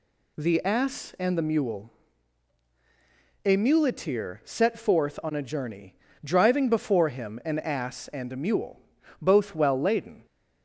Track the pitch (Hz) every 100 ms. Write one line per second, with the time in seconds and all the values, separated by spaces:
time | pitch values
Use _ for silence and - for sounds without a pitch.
0 | _ _ _ - 156 160 190 226 269 -
1 | - - 185 175 156 156 127 104 110 _
2 | _ _ _ _ _ _ _ _ _ _
3 | _ _ _ _ 202 196 226 320 294 -
4 | - 120 95 90 - - 233 226 - 175
5 | 143 - 160 151 127 147 123 101 95 _
6 | _ _ 139 175 214 262 262 220 - 190
7 | 156 127 110 110 160 151 151 139 123 -
8 | - 139 123 131 170 202 101 - _ _
9 | - - 156 202 202 160 143 135 160 220
10 | - 76 _ _ _ _